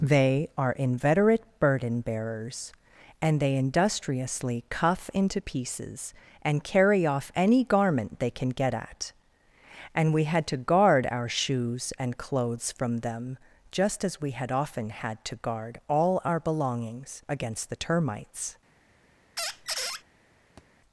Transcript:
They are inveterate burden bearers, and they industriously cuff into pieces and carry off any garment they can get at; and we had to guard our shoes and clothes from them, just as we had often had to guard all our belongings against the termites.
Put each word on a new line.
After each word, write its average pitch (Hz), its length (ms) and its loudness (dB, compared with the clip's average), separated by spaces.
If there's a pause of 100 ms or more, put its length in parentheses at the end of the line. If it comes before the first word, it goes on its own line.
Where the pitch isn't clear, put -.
They 135 540 4
are 131 140 0
inveterate 156 720 4 (160)
burden 123 420 2
bearers, 113 720 -6 (500)
and 156 180 2
they 139 140 2
industriously 131 1160 0
cuff - 420 0
into 196 280 0
pieces 120 760 -8 (280)
and 147 220 0
carry 190 420 4
off 139 300 -2
any 226 300 4
garment 185 520 2
they 123 120 -2
can 127 180 -4
get 127 260 0
at; - 380 -10 (800)
and 160 200 2
we 156 100 2
had 156 240 0
to 143 100 -4
guard 165 540 6
our 120 160 -4
shoes 123 720 -2
and 123 160 -2
clothes 120 560 -4
from 117 300 -4
them, 120 360 -8 (340)
just 202 340 0
as 170 160 -6
we 143 80 -4
had 123 240 -4
often 131 340 -4
had 110 380 -8
to - 100 -8
guard 113 440 -6 (100)
all 170 340 2
our 170 160 0
belongings 127 880 -4
against 123 400 -6
the 120 80 -8
termites. - 800 -4 (2250)